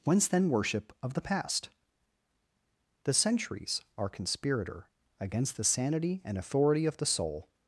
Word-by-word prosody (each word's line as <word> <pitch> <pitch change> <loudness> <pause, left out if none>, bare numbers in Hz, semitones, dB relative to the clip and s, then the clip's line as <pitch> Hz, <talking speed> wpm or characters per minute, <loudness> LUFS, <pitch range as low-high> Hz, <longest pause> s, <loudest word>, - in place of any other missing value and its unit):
Whence 195 +6 +5
then 180 0 +3
worship 105 -3 0
of 130 0 -5
the 170 - -2
past? 195 +2 -2 1.3
The 140 - 0
centuries 220 - +2 0.2
are 100 -2 -3
conspirator 105 +4 -3 0.3
against 115 +8 -3
the 110 - -5
sanity 160 - +2
and 100 - -6
authority 145 - +2
of 155 -1 -1
the 150 - -2
soul. 80 - 0
140 Hz, 140 wpm, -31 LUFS, 105-170 Hz, 1.3 s, Whence